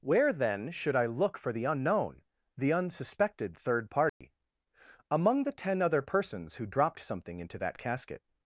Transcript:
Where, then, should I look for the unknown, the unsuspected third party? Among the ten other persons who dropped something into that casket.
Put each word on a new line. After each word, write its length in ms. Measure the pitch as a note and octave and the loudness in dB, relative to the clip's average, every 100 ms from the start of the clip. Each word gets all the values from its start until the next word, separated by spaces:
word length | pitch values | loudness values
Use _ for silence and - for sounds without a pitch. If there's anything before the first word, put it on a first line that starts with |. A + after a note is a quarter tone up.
Where, 300 | B2+ F#3+ D4 | 4 4 4
then, 380 | E3+ A#2 G2+ A#2+ | 2 0 0 -4
should 240 | E3+ D3+ | -4 0
I 100 | C3 | 2
look 320 | A#2 A#2 G3 - | 2 2 -2 0
for 160 | C3 | -4
the 120 | A2+ | -2
unknown, 580 | B2+ D3 C3+ G#3 G2+ C2 _ _ _ - | -2 0 2 0 -2 -8 _ _ _ -2
the 160 | C3+ | 2
unsuspected 800 | E3 F3+ - C3 - G#3 - G2+ | 2 0 -6 -8 0 0 0 -8
third 360 | E3 - A#2+ A2+ | -4 0 0 0
party? 400 | C#3 D#3 _ - _ _ _ _ _ - - _ | 2 0 _ -20 _ _ _ _ _ -20 -20 _
Among 320 | D#3+ F#3 C#4 | 2 4 4
the 100 | C#4 | 0
ten 260 | - F#3+ F#3+ | -4 -2 0
other 220 | F3 D#3 | 2 2
persons 540 | C3+ G3 F#3+ F#2+ D#2+ | 2 0 0 -8 -10
who 100 | - | -8
dropped 400 | G#2 B2+ D3+ - | -4 2 2 0
something 340 | - F#2+ F2 F2 | -8 -8 -6 -10
into 200 | E2+ F#2 | -10 -6
that 180 | F#2 - | -6 -4
casket. 460 | B2 B2+ - - _ _ | -6 -6 -6 -14 _ _